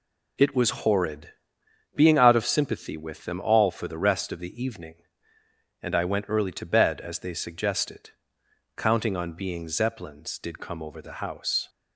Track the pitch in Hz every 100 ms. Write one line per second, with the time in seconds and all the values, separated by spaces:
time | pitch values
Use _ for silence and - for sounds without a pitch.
0 | _ _ _ - 135 127 120 - 113 101
1 | 85 76 - _ _ _ _ _ _ -
2 | 160 156 123 117 - - 143 101 - 78
3 | 78 78 - 90 92 110 101 - 85 82
4 | 101 92 - 85 87 - 127 95 82 -
5 | _ _ _ _ _ _ _ _ 90 87
6 | 90 98 104 107 98 - 85 113 90 78
7 | 87 87 92 82 - 82 104 95 - -
8 | - _ _ _ _ _ _ - 110 113
9 | 110 92 87 82 95 87 82 - 110 -
10 | 82 76 78 - 85 80 - 85 78 76
11 | 76 76 95 78 - - - _ _